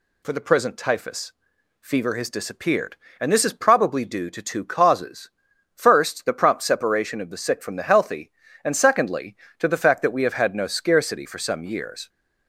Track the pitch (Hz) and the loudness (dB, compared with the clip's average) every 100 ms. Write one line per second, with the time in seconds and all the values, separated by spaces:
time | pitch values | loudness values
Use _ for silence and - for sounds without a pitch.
0 | _ _ - 143 - 151 117 - - 113 | _ _ -8 -8 2 2 2 -6 -2 -2
1 | - - - _ _ _ _ _ - 139 | -4 -12 -14 _ _ _ _ _ -4 -2
2 | 120 113 120 107 - - 175 120 62 - | -2 -4 -6 -8 -8 -6 -2 -2 -4 -14
3 | _ _ - 214 226 - - 226 185 135 | _ _ 0 2 0 0 4 4 4 -2
4 | 107 107 87 110 - 107 - - 175 120 | -4 -6 -6 -10 -8 -8 -6 2 4 4
5 | 85 - - _ _ _ _ _ - 147 | -2 -16 -20 _ _ _ _ _ 6 6
6 | 160 - - 123 156 120 - 120 117 107 | 2 -2 -4 2 2 2 0 0 2 0
7 | 107 110 92 92 - 135 - 92 85 208 | -2 -8 -10 -8 -4 -4 -4 -8 2 2
8 | - 80 - _ _ - 151 143 269 - | 2 -10 -14 _ _ -8 -6 2 2 2
9 | 107 82 85 _ - _ 165 165 160 135 | -4 -6 -8 _ -20 _ -2 2 2 2
10 | 135 127 127 - 110 101 95 - - 165 | 0 0 -2 0 -2 0 -6 -4 2 2
11 | - 90 69 92 - 85 87 107 62 - | 2 -10 -12 -10 -6 -6 -6 -8 -8 -14
12 | - _ _ _ | -18 _ _ _